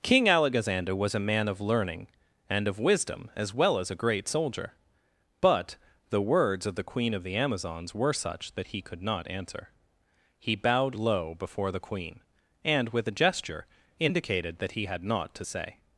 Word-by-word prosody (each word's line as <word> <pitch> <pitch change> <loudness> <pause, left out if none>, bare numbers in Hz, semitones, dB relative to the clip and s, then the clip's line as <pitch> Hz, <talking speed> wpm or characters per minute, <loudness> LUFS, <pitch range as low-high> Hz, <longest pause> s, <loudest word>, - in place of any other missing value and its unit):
King 250 -2 +7
Alexander 115 - +4
was 100 +1 0
a 110 - +1
man 105 +1 +1
of 100 -1 -3
learning 105 -6 0 0.4
and 100 +1 +1
of 100 0 -2
wisdom, 145 - +2
as 105 -1 -4
well 135 - +4
as 90 - -3
a - - -5
great 110 -4 0
soldier, 155 -6 -2 0.7
but - - +4 0.3
the 100 - +2
words 95 -2 +3
of 105 - -2
the - - -4
queen 120 -3 -1
of 100 - -3
the 95 +2 -6
Amazons 85 -10 -2
were 135 +8 +2
such - - -4
that - - -6
he - - -6
could 90 - -13
not 110 +1 -3
answer. 95 -1 -8 0.7
He 110 - 0
bowed 125 +5 +2
low 100 -7 0
before 95 +3 -4
the 95 - -5
queen 90 -6 -8 0.4
and 140 -7 +3
with 115 0 -1
a 105 -3 -4
gesture - - +2 0.3
indicated 85 -1 0
that - - -4
he 110 -2 -2
had 90 -3 -6
naught 110 +3 -2
to - - -10
say. - - -7
105 Hz, 185 wpm, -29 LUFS, 95-120 Hz, 0.7 s, King